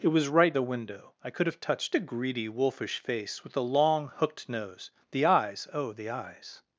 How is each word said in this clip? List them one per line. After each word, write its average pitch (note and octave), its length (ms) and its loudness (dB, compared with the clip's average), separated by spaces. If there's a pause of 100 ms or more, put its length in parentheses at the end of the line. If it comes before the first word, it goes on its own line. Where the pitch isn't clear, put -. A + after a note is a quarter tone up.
"It G#3+ 60 2
was D#3 220 4
right D#3+ 280 6
the C#3 100 2
window. A#2 500 -6 (120)
I B2+ 60 -6
could E3+ 160 0
have D#3+ 120 -4
touched - 380 -2
a D4+ 40 2
greedy, B2 520 -4
wolfish A#2+ 480 -2
face, A2 440 -6
with - 140 -10
a C3 60 0
long, D3 540 2
hooked - 300 -2
nose! G#2 440 -8 (200)
The C3+ 140 0
eyes, A#2 480 2
oh! C3+ 220 -4
the G#2+ 160 -6
eyes! G#2 500 -10 (180)